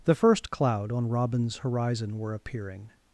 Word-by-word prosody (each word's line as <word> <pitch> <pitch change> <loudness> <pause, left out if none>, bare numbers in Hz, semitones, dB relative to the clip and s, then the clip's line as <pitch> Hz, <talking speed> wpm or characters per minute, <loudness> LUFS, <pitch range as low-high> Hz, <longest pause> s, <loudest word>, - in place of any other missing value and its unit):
The 165 -1 +6
first 225 +4 +5
cloud 120 -5 0
on 120 -1 -1
Robin's 120 -1 0
horizon 120 -4 -2
were 110 0 -5
appearing. 105 -2 -10
120 Hz, 155 wpm, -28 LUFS, 110-125 Hz, -, The